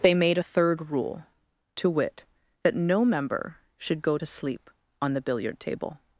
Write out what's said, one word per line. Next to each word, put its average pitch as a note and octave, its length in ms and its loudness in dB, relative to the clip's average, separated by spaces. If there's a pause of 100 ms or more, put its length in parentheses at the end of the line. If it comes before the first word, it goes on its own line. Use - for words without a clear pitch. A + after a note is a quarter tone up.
They F3+ 140 6
made F3 240 4
a F3+ 40 0
Third E3+ 480 0
Rule; C#3+ 360 -4 (500)
to - 140 0
wit, D#3 340 -2 (400)
that E3+ 100 4
no F3 300 2
member D#3+ 540 -2 (200)
should D#3+ 240 -4
go D3+ 160 0
to D3+ 120 -6
sleep - 420 -8 (320)
on C#3 140 0
the C3+ 80 -2
billiard A#2+ 360 -4
table. - 420 -8 (200)